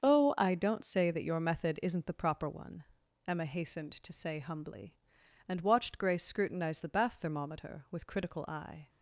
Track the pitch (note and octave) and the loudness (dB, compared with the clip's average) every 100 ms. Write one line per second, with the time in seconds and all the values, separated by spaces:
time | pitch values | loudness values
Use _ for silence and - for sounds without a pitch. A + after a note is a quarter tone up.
0 | C#4 D4 C#4+ - F#3 F3+ G3 A3+ - F#3+ | 8 8 8 6 2 4 2 0 0 2
1 | F3 E3 D#3 E3 E3 E3 E3 D#3 F3+ E3+ | 2 2 0 0 0 0 0 0 0 0
2 | - - E3 D3+ D3+ D#3+ - E3+ - - | -2 -2 -2 0 -4 -6 -12 -14 -16 -20
3 | _ _ - F3 D#3+ E3+ D#3+ E3+ D3+ - | _ _ -4 -2 -2 -4 -4 -6 -8 -12
4 | - - E3+ D#3 C#3+ D#3 D3+ - G2+ _ | -10 -6 -6 -6 -6 -8 -8 -12 -16 _
5 | _ _ - _ - F3+ F#3 A#3+ - - | _ _ -20 _ -6 -2 4 4 4 -2
6 | F#3+ F3 - - G3 F3+ D#3+ D#3+ D#3+ G3 | 0 2 0 0 0 0 -2 -2 -2 2
7 | A#3 - E3 D3 C#3+ D#3 - - - E3+ | 0 0 -4 -2 -4 -8 -10 -12 -8 -10
8 | - G3+ F3+ - - D#3 - D#3 D3 _ | -4 -4 -4 -6 -6 -8 -10 -14 -18 _